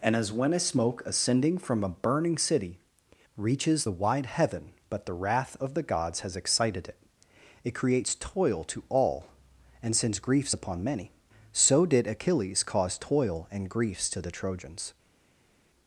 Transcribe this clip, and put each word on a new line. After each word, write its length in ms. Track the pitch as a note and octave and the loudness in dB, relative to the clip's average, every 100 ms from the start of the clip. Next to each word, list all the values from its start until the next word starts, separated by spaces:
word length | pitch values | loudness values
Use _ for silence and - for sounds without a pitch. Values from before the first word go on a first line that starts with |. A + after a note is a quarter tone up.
And 140 | A2+ | 4
as 180 | A2+ G#2 | 2 0
when 180 | A2 C#3 | 0 2
a 60 | F3 | 2
smoke, 440 | F3 B2+ A#2 B2+ | 2 2 2 0
ascending 540 | - - - B2+ D3 F3+ | -4 -2 2 4 2 0
from 240 | - A2+ | -2 0
a 60 | G2 | 0
burning 480 | E2+ A2 C#3+ E3+ D#3+ | 0 0 2 0 0
city, 420 | - D3+ F#2 F2+ _ _ _ - _ - | 2 0 0 -10 _ _ _ -20 _ -4
reaches 480 | G#2 C3+ D#3+ D#3 | 0 2 2 2
the 80 | A2+ | 0
wide 360 | F2 G2+ C3+ B2+ | 0 0 0 -2
heaven, 440 | - D#3 E2+ D2+ - _ | 0 0 0 -12 -20 _
but 180 | G#2 - | -8 -6
the 60 | |
wrath 440 | F2 F#2+ B2 B2+ - | -4 0 0 -2 -6
of 160 | C3+ | -4
the 80 | C#3+ | -4
gods 380 | D3 F2 E2+ E2+ | -2 -2 -2 -6
has 160 | G2+ F2+ | -8 -8
excited 500 | - - A2+ F#2+ - | -2 0 0 -2 -10
it; 160 | - _ _ _ _ - - | -18 _ _ _ _ -20 -8
it 100 | B2 | -6
creates 400 | A#2+ C3 B2+ - | 0 2 2 2
toil 480 | - - F#3+ E3+ F2 | -6 -6 0 2 0
to 220 | E2 A2 - | -4 -10 -2
all, 380 | C3 A2+ C2+ - _ _ _ - - | 2 2 -2 -12 _ _ _ -20 -8
and 140 | A#2 A2 | -2 0
sends 240 | A#2+ G2+ | 0 -2
griefs 340 | - C#3 C3+ | 0 0 0
upon 320 | A2 - F2 | -4 -4 -4
many; 280 | G#2+ C3 F2 _ _ - - | -4 -4 -8 _ _ -20 -10
so 360 | - - C#3 F3+ | 2 6 6 6
did 200 | C3 G#2 | 4 4
Achilles 560 | G#2+ - E3+ F#2+ - | -2 2 2 2 -2
cause 360 | - G#2 F#2 - | 0 2 0 -2
toil 500 | - C#3+ A#2 D#2+ F2 | 0 0 2 -2 -6
and 200 | G2+ F#2+ | -6 -4
griefs 400 | A2+ A#2 F#2 - | -2 -2 -2 -6
to 100 | G2 | -4
the 120 | F2 | -8
Trojans. 600 | - F#2+ F#2 - E2+ - _ _ _ _ _ _ _ _ _ | -6 -6 -6 -10 -12 -14 _ _ _ _ _ _ _ _ _